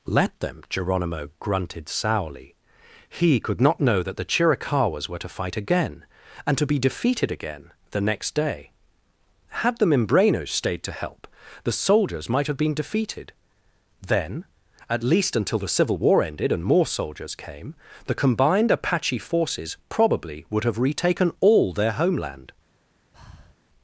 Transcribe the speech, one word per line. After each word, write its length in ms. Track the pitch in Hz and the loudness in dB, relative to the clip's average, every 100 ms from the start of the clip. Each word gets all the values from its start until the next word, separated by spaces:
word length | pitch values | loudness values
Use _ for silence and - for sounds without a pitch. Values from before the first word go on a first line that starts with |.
| - | 0
"Let 320 | 110 190 _ | 0 0 _
them," 240 | 71 67 - | -8 -8 -8
Geronimo 600 | - 90 92 87 82 73 _ | -4 0 0 0 -4 -8 _
grunted 480 | - 95 90 85 78 | -2 -2 -2 -8 -8
sourly. 680 | - 107 110 80 67 65 _ _ _ - - _ | -4 0 0 -2 -10 -16 _ _ _ -20 -20 _
He 320 | - 170 131 | 0 2 2
could 220 | - 92 | 0 4
not 200 | 139 - | 4 4
know 200 | 139 101 | 2 2
that 140 | 87 - | 0 -6
the 80 | |
Chiricahuas 840 | 87 - 170 139 - 143 107 76 - | -4 2 2 2 -2 0 0 -2 -8
were 120 | 87 | -8
to 100 | 92 | -8
fight 280 | - 92 110 | -6 -4 -4
again, 480 | 101 180 117 73 - _ - - | 0 0 0 -6 -20 _ -20 -8
and 120 | - 139 | -2 0
to 80 | |
be 140 | 143 147 | 2 2
defeated 520 | 127 - 240 247 98 | 0 0 -2 0 -2
again, 400 | 85 80 76 - _ _ | -4 -8 -10 -16 _ _
the 100 | 101 | -2
next 320 | 101 107 - | 0 0 -2
day. 380 | - 151 76 - _ _ _ _ _ _ _ _ | -2 -2 -4 -12 _ _ _ _ _ _ _ _
Had 280 | - 233 233 | -2 -2 2
the 80 | |
Mimbrenos 640 | 190 139 107 151 214 107 73 | 2 4 4 4 4 2 -2
stayed 320 | - 104 87 | -2 -2 -2
to 80 | - | -6
help, 360 | - 69 - - _ - - | -6 -8 -8 -20 _ -20 -6
the 80 | - | -4
soldiers 560 | - - 214 190 82 76 | 0 4 4 4 -4 -2
might 180 | 127 143 | 0 0
have 100 | 139 | 0
been 160 | 156 | 0
defeated. 580 | 151 143 220 220 - 69 _ _ _ _ _ _ _ | -2 -2 -2 -2 -8 -14 _ _ _ _ _ _ _
Then, 440 | - 104 80 123 - _ _ _ - | 0 0 0 -8 -10 _ _ _ -6
at 140 | 117 | -2
least 320 | 117 190 - | 2 2 2
until 240 | 120 98 110 | 0 0 -2
the 80 | 95 | 0
Civil 300 | - 123 90 | 2 2 2
War 260 | 120 185 | 4 2
ended 280 | 87 76 131 | 0 -2 -2
and 120 | 87 | 0
more 240 | 92 170 156 | 2 2 2
soldiers 480 | - 80 76 80 | -2 -4 -6 -10
came, 400 | - - 73 107 - - - | -10 -12 -12 -14 -14 -20 -14
the 100 | - | -6
combined 560 | 123 139 113 139 190 226 | 0 2 4 4 4 2
Apache 480 | 175 - 220 - 120 | 0 0 -2 -2 -4
forces 580 | - 170 165 - 80 - _ | -2 -2 0 -4 -8 -10 _
probably 560 | - 220 113 80 76 - | 2 2 2 -4 -12 -4
would 140 | 107 | 0
have 160 | 117 107 | 0 0
retaken 520 | 131 151 180 175 175 - | -2 0 -2 2 0 4
all 320 | 196 220 104 | 4 6 4
their 180 | 87 110 | 0 0
homeland. 640 | 107 175 147 76 69 64 _ _ _ _ _ _ - - - - _ _ _ | 0 0 0 -4 -10 -18 _ _ _ _ _ _ -20 -20 -20 -20 _ _ _